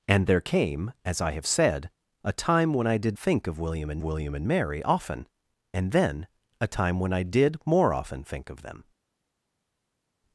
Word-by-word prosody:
And 100 -1 +5
there 90 -2 +5
came, 85 - -1
as 90 -2 -2
I 80 - 0
have 80 +1 -8
said, - - +3 0.3
a - - -2
time 165 -2 +3
when 120 -4 +1
I 115 -1 +3
did 110 -1 -2
think 190 - 0
of 80 -2 -5
William 80 -2 -4
and 80 +2 -7
William 80 -2 -4
and 70 - -5
Mary 75 0 0
often; - - -1 0.5
and 95 +1 -2
then 75 +5 +1 0.3
a - - 0
time 90 0 -1
when 95 0 -1
I 90 0 0
did 135 - +3
more 170 +3 +5
often 70 -1 -6
think 70 -3 -11
of - - -15
them. - - -16
90 Hz, 185 wpm, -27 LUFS, 80-115 Hz, 0.5 s, And